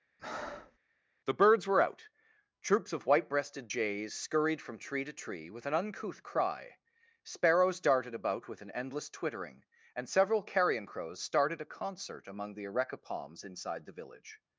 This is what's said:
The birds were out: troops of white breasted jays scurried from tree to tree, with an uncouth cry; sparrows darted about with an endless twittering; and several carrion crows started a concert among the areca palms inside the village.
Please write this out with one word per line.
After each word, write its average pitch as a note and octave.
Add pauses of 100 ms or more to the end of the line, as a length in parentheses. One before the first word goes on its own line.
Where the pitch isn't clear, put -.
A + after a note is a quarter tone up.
(1300)
The C3+
birds G#3
were G3
out: - (500)
troops G3
of D3+
white D3+
breasted C#3
jays G#2
scurried D#3
from A#2
tree C3+
to D3
tree, F2
with A#2
an C#3+
uncouth G3
cry; C#2+ (440)
sparrows F3+
darted B2+
about G#2+
with G#2+
an G2+
endless C3
twittering; F#2 (280)
and B2+
several G3
carrion D3+
crows F2+
started D3+
a D3+
concert F3+
among G2+
the G2+
areca A#2
palms D#2+
inside F2
the E2
village. C#2 (180)